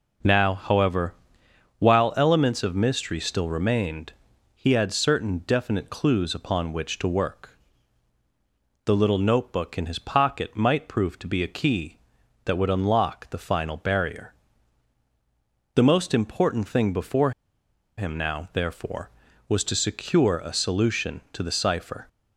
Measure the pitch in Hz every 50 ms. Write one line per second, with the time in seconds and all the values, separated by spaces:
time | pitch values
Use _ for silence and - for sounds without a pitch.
0 | _ _ _ _ - 101 98 101 98 98 95 95 - - 104 101 98 95 87 92
1 | 87 87 - _ _ _ _ _ _ _ _ _ _ _ _ _ 104 113 113 117
2 | 117 113 - 131 143 156 170 160 143 127 110 - - 98 87 98 107 127 131 -
3 | - - 85 80 - - - 98 85 82 82 80 90 110 123 117 101 80 78 80
4 | 78 - - _ _ _ _ _ _ _ _ _ _ 135 131 113 107 92 - -
5 | - 147 151 - 110 107 92 85 - - 123 123 - - 110 92 - - - -
6 | - 151 127 101 87 80 - 82 - - 101 87 85 82 80 82 78 - - -
7 | - 92 87 95 92 - - _ - - _ _ _ _ _ _ _ _ _ _
8 | _ _ _ _ _ _ _ _ _ _ _ _ _ _ _ _ _ - 104 101
9 | 107 104 101 95 98 107 117 127 123 - - 90 85 - - - 85 82 80 -
10 | _ - - 139 139 135 - - 87 - _ 107 110 120 147 151 - - - 113
11 | 98 87 - _ - 90 98 90 87 82 - - - 151 123 90 78 - - _
12 | _ _ _ _ _ _ _ _ _ - 92 87 95 92 95 95 95 101 110 117
13 | 101 82 - _ - - - - - - 95 85 80 78 78 78 _ 95 98 98
14 | 90 78 - - - - _ _ _ _ _ _ _ _ _ _ _ _ _ _
15 | _ _ _ _ _ _ _ _ _ _ _ _ _ _ _ - 120 135 160 185
16 | 175 - - 120 107 - - - 185 165 - 117 101 - - 127 113 101 87 92
17 | - - - 131 143 135 127 _ _ _ _ _ _ _ _ _ _ _ _ -
18 | 101 85 78 80 80 78 76 76 90 - - 95 87 82 - - - - - -
19 | - - _ _ _ _ _ _ _ _ 107 101 - - 95 - - 107 - -
20 | - - - 175 135 104 87 82 85 80 - - - 95 90 95 113 117 110 -
21 | - 80 73 78 _ _ - - 90 82 - - - 101 85 87 - - - -
22 | - _ _ _ _ _ _